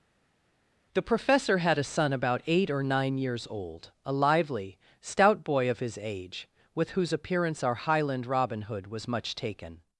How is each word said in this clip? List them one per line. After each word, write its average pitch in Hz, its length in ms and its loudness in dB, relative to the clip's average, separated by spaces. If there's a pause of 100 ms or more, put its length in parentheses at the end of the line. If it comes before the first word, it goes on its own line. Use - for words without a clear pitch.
(920)
The 185 100 0
Professor 233 560 2
had 165 200 2
a 139 60 0
son 147 280 0
about 127 340 0
eight 175 220 4
or 139 140 0
nine 135 340 0
years 127 300 -4
old, 90 460 -10 (120)
a 135 60 -6
lively, 139 680 0 (240)
stout 196 440 4
boy 131 260 2
of 117 80 -2
his 120 180 -6
age, 98 520 -8 (260)
with 165 160 0
whose 175 220 0
appearance 170 500 -2
our 123 120 2
Highland 139 520 0
Robin 120 360 0
Hood 98 260 -8
was 110 180 -8
much 113 300 -4
taken. 85 460 -8 (160)